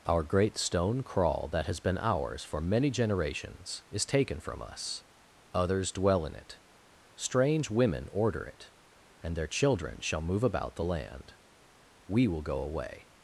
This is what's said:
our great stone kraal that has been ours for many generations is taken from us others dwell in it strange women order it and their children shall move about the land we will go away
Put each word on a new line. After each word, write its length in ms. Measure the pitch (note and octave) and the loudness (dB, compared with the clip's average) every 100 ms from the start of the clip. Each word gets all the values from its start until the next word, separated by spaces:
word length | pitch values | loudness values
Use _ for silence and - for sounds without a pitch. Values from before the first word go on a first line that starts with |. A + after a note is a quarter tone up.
| - | 2
our 160 | E2+ | 0
great 340 | D#2 G2 G#2 - | 4 4 4 0
stone 460 | - F2+ F2+ C3 | 0 2 2 0
kraal 440 | C3 - E2 - C#2 | -2 2 2 2 -2
that 160 | E2 D#2 | -2 -2
has 120 | E2+ | -2
been 200 | F#2 F2+ | -2 0
ours 440 | A2+ F2+ B1 A#1+ | 0 0 -2 -6
for 160 | - D2+ | -6 -4
many 300 | E2 A2 C#3+ | 0 2 2
generations 920 | B2 A2+ F#2+ D2 - - - - - - | 2 2 2 0 -4 -10 -14 -12 -12 -8
is 120 | G#2+ | -6
taken 360 | - C#3 C3+ D#2 | 0 2 0 -4
from 200 | - - | -6 -8
us 440 | A1+ - - - - - - - - | -10 -10 -8 -10 -12 -20 -20 -20 -4
others 380 | F#2 F2+ F#2+ F#2 | 0 2 2 0
dwell 340 | - G2 F#2+ | 2 4 4
in 80 | D2+ | 0
it 260 | - - - - - - - - | -8 -16 -20 -20 -20 -20 -20 -20
strange 540 | - - B2+ C3+ D#3 C#3+ | -8 0 2 4 2 2
women 380 | G#2+ B2 C2+ C2+ | 4 4 2 -4
order 320 | G2 A2 D#2+ | 0 0 0
it 280 | - - - - - - - - | -8 -14 -20 -20 -20 -20 -20 -10
and 140 | E2+ | -6
their 100 | E2 | -4
children 540 | D#2 - C#3+ G#2+ B1 G#1+ | -2 2 2 2 -2 -6
shall 220 | - D#2+ | -4 -2
move 220 | E2 G2 | 0 2
about 320 | A#2+ D#2+ B1 | 2 0 -4
the 80 | - | -4
land 520 | E2+ E2+ G#1 A#1+ - - - - - - - - - | -2 -2 -4 -12 -16 -20 -20 -20 -20 -20 -20 -20 -2
we 200 | G#2+ B2 | 2 2
will 140 | D#2+ | 2
go 200 | D2+ C2+ | -2 -4
away 480 | C#2+ D#2+ C2 - - - | -2 -4 -6 -12 -20 -20